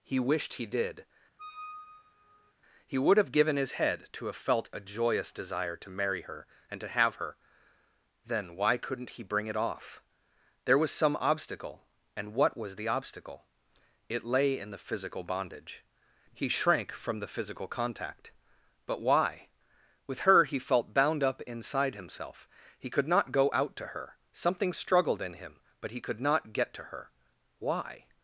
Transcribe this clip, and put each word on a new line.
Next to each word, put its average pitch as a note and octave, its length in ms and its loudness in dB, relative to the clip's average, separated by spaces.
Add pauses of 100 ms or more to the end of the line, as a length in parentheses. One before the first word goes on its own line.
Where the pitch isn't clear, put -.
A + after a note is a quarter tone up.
He C3+ 160 -2
wished C#3 340 0
he A#2 120 -6
did. G#2 400 -4 (1800)
He C3+ 120 -2
would E3+ 180 6
have E3+ 140 2
given D3 260 4
his C3+ 160 0
head G2+ 400 0
to A#2+ 140 -6
have G2+ 80 -4
felt A#2 360 2
a G2+ 100 -8
joyous G2+ 500 0
desire F2+ 460 -4
to - 120 -14
marry F#2+ 340 -2
her D#2+ 240 -12 (220)
and G2+ 120 -10
to G#2+ 60 -6
have A#2 280 2
her. D#2 220 -8 (880)
Then G2+ 300 -2
why G#2 220 2
couldn't B2 340 -6
he - 120 -12
bring G#2 240 0
it G#2+ 100 -4
off? - 440 -4 (640)
There C3 120 8
was D3+ 140 4
some D3 260 2
obstacle; B2 720 -2 (280)
and G#2 180 -6
what C3+ 220 4
was G2 220 -6
the G#2+ 100 -4
obstacle? A2+ 580 -4 (600)
It A#2 160 -2
lay C3+ 340 2
in G2+ 140 -8
the G2 80 -8
physical F#2+ 440 -6
bondage. F2+ 600 -6 (500)
He C3+ 160 -4
shrank C3 420 2
from A2 280 -6
the G2+ 80 -6
physical G2 400 -6
contact. - 640 -6 (540)
But A2+ 160 -4
why? A#2+ 480 2 (580)
With C3 140 -6
her F#3 240 8
he C3 140 -2
felt A#2+ 340 2
bound C#3+ 300 4
up C3 200 0
inside B2 520 -2
himself. F2 520 -10 (320)
He C3 100 -8
could C#3 180 0
not F3 240 2
go C#3 220 4
out C#3 240 0
to G2+ 100 -8
her. - 300 -10 (140)
Something F3+ 420 0
struggled C#3+ 480 4
in F2+ 140 -6
him, E2+ 260 -14 (200)
but A2 100 -6
he A#2+ 100 -8
could A#2 200 -4
not C#3+ 320 0
get B2 220 0
to F#2 100 -10
her. - 260 -10 (480)
Why? D3 480 -4 (160)